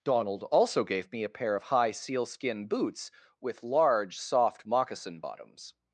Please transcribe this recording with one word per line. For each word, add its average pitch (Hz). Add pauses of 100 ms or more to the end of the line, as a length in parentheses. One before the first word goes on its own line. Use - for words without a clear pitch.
Donald 104
also 160
gave 95
me 113
a 104
pair 107
of 98
high 120
sealskin 117
boots 160 (320)
with 123
large, 120
soft -
moccasin 107
bottoms. 58 (200)